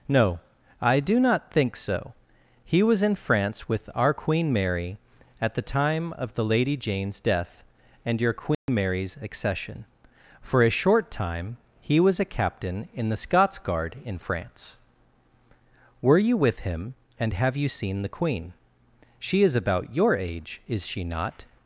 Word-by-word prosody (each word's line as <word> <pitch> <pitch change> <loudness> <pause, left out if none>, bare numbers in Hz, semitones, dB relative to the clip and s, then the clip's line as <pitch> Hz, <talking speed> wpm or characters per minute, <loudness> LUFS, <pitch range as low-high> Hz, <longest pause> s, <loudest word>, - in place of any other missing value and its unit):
"No, 115 -11 +4 0.4
I 125 +3 +5
do 205 +12 +2
not 250 -2 +3
think 140 -7 +2
so; - - -3 0.5
he 170 - +4
was 220 -1 +4
in 210 0 +4
France 105 - 0
with 110 -1 -2
our 140 +5 +3
Queen 155 0 0
Mary 90 -3 -1 0.4
at - - -1
the - - -2
time 155 +5 -1
of 130 -8 -7
the 115 - -1
Lady 120 +6 +2
Jane's 100 -6 -4
death 85 0 -2 0.4
and 115 -1 -1
your 115 -1 +2
Queen 150 +1 -3
Mary's 95 -3 -1
accession: - - -5 0.6
for 130 -2 +4
a 115 - +5
short 210 - +3
time 95 +4 -6 0.2
he 150 +2 +2
was 190 +2 +5
a 195 -1 -2
captain 95 +2 -3
in 115 -3 -3
the 110 - -1
Scots 195 - +3
Guard 85 +6 -4
in 105 -7 -7
France." 80 - -7 1.3
"Were 140 +7 +7
you 230 +5 +3
with 135 - +2
him 95 +8 -6 0.2
and 110 -5 -1
have 130 +7 +1
you 145 0 0
seen 100 -5 -3
the 100 - -4
Queen? 95 - -3 0.7
She 185 - +2
is 185 -9 +5
about 100 -6 0
your - - +4
age, 85 -4 -8
is 105 -6 -3
she 95 - -4
not?" 85 -1 -6
120 Hz, 165 wpm, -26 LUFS, 95-150 Hz, 1.3 s, Were